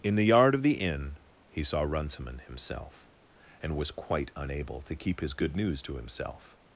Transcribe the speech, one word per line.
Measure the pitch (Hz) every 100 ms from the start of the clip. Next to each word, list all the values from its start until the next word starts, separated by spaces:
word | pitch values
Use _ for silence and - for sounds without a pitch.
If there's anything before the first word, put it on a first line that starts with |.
In | 104
the | 104
yard | 107 117 131
of | 135
the | 143 143
inn | 92 73 71 71 - - _
he | -
saw | 76 78
Runciman | 73 76 76 - 62 64
himself, | - 64 - - - - - - _ - - -
and | 78
was | 76 76
quite | - - 80 69
unable | - 69 71 69 67
to | -
keep | - 92 90
his | -
good | - 87
news | 80 104 69
to | -
himself. | 67 57 - 64 - - - _